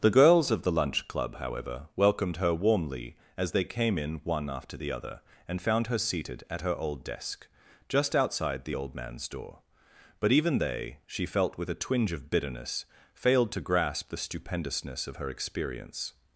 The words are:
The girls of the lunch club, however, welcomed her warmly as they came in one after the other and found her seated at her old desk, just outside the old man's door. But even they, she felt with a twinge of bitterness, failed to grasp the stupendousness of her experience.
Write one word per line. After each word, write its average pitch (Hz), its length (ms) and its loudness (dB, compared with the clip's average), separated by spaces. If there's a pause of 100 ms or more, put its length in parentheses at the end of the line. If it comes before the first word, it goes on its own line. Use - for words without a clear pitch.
The 110 180 8
girls 160 300 10
of 98 140 0
the 92 80 2
lunch 76 360 0
club, 60 280 -4
however, 62 480 -6 (120)
welcomed 98 420 4
her 87 180 2
warmly 80 640 0 (200)
as 92 140 -2
they 98 120 2
came 110 360 -2
in 78 240 -4
one 76 260 -2
after 67 260 -8
the 71 160 -6
other - 300 -8 (260)
and 90 140 -4
found 113 260 0
her 117 120 -2
seated 76 500 -4
at 85 120 -6
her 87 120 0
old 73 300 -4
desk, - 420 -10 (420)
just 147 280 0
outside 76 500 -2
the 76 100 -2
old 69 220 -6
man's 60 320 -10
door. 50 320 -12 (640)
But 107 100 4
even 147 280 4
they, 62 460 -2
she - 200 -4
felt 92 320 0
with 85 120 -4
a 85 60 -2
twinge 113 380 0
of 71 180 -6
bitterness, 65 540 -2 (280)
failed 127 380 4
to 92 100 -4
grasp 80 480 0
the 80 80 -6
stupendousness 76 920 -6
of 67 80 -10
her 69 160 -4
experience. - 840 -6 (240)